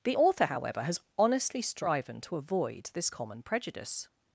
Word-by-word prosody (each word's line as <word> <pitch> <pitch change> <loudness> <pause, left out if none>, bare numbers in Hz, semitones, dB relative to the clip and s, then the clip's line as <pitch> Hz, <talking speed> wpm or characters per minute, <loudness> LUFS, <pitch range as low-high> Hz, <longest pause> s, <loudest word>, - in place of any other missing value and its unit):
The 250 +1 +1
author, 360 +6 +7
however, - - -2
has 175 0 -1 0.2
honestly 250 +3 +4
striven 130 - -1
to 170 - -5
avoid 165 +5 -3
this 175 0 +1
common 115 -1 -6
prejudice. 225 - -4
180 Hz, 150 wpm, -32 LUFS, -, 0.2 s, author